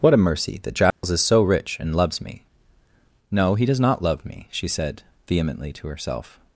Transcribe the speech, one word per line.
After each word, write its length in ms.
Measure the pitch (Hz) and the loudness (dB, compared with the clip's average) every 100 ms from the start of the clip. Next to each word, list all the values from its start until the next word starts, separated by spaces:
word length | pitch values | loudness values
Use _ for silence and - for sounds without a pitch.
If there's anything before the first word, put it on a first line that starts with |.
What 140 | 156 | 6
a 120 | 135 90 | 6 4
mercy 320 | 78 - - | 0 -6 -8
that 100 | - | -8
Giles 380 | - 92 - 90 | 2 2 2 -4
is 100 | 87 | -2
so 220 | - 113 | 2 4
rich 340 | 95 92 - - | 4 2 -2 -8
and 160 | 80 | -4
loves 260 | 80 87 - | 0 0 -2
me! 200 | - - _ _ _ _ _ _ _ _ _ | -12 -16 _ _ _ _ _ _ _ _ _
No, 240 | 101 92 | 0 2
he 140 | 107 123 | 2 0
does 120 | 131 | 2
not 220 | 127 131 | 2 2
love 240 | 85 73 | -2 -2
me," 220 | - - - | -8 -16 -12
she 180 | - 85 | -8 -6
said 360 | - 78 71 _ _ - | -4 -6 -8 _ _ -4
vehemently 440 | 87 80 65 73 | -2 -2 -4 -10
to 140 | - 76 | -10 -12
herself. 520 | 71 - 60 - _ _ | -10 -8 -8 -10 _ _